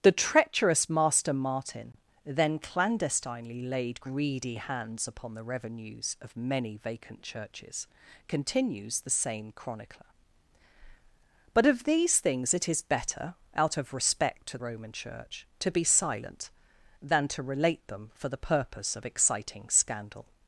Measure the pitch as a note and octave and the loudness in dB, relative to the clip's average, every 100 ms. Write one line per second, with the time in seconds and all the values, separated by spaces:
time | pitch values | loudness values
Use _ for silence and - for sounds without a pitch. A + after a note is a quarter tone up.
0 | G3 - - D#4 - - G3 D#3 - D#3+ | 8 6 4 4 4 2 4 4 2 4
1 | D#3 - - C#3 C3+ C3 - - A#2 - | 4 4 2 -2 0 -4 -6 -12 -14 -18
2 | _ _ D3 C#3 D3+ D#3 - F3+ G3 A#3 | _ _ -6 2 2 2 -4 0 0 0
3 | D3+ - B2+ A#2+ A#2 A#2+ B2+ C3 A#2+ A#2+ | 0 -2 -4 -8 -8 -8 -4 -2 -2 -6
4 | C3+ C3+ D3 C3+ B2 A2+ - B2+ A2 A2+ | -6 -2 0 -2 -4 -8 -6 -6 -6 -6
5 | - - A#2+ A2 A2+ B2+ A2+ A2+ A2 A2 | -8 -8 -12 -10 -6 -6 -6 -10 -10 -8
6 | - - A#2+ A2+ B2 C3+ A2+ G#2+ A#2 A#2 | -8 -8 -12 -6 0 0 -2 -6 -8 -8
7 | - A2 - A#2 G#2 - - - - _ | -12 -14 -12 -10 -12 -14 -12 -12 -12 _
8 | - - - D3 C#3 C4 B3+ G#2+ G#2 - | -20 -20 -4 -2 0 0 0 -2 -4 -6
9 | - - C3+ A2 G#2+ - - A2 - - | -2 0 0 -4 -8 -10 -10 -10 -12 -20
10 | - _ _ _ _ _ _ _ - - | -20 _ _ _ _ _ _ _ -20 -20
11 | _ _ _ _ _ A#3 B3+ B3 - D#4+ | _ _ _ _ _ 6 6 6 2 4
12 | E4+ - E3+ C3 B2+ F3 - D#3+ - B2+ | 4 4 2 0 0 0 2 -2 0 -2
13 | - - E3+ - - - D#3 - C3+ C3 | -2 -6 -10 -10 -6 0 2 0 -4 -2
14 | - - C#3+ - - A#2+ A#2+ A2 A2 - | 0 2 0 0 -12 -8 -8 -8 -10 -10
15 | A#2 A2+ A#2 - - _ F#3+ E3+ E3 - | -10 -12 -12 -16 -16 _ 0 2 6 4
16 | E3 G#2+ - - - _ _ _ - - | 4 -4 -6 -12 -14 _ _ _ -20 -18
17 | C#3 D#3 C#3+ - C3 C3+ E3 D#3 - G2+ | 2 4 4 -2 -4 2 2 2 -8 -12
18 | G#2+ - C3+ C3 - D3+ B2+ A2 G2 A2 | -12 -8 -6 -6 2 2 2 -6 -6 -6
19 | A2+ - - G#2+ - G2+ - - - A2 | -6 2 2 2 -6 -14 2 2 2 -4
20 | G#2 G#2 - _ | -6 -14 -18 _